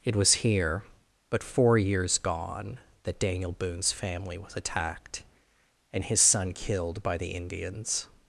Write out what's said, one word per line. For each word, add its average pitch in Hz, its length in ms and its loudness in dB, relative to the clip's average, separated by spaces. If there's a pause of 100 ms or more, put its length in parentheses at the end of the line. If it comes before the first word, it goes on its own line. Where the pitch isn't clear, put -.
It 117 120 0
was 98 200 6
here, 95 480 0 (460)
but - 140 -2
four 117 340 6
years 95 400 2
gone, 92 640 -4 (240)
that - 160 -6
Daniel 90 320 -2
Boone's 87 400 -2
family 92 460 -6
was 92 180 -14
attacked, - 680 -6 (680)
and 101 120 -2
his - 180 2
son 92 320 4
killed 90 500 -4
by 87 160 -2
the 87 120 -6
Indians. 90 800 -6 (200)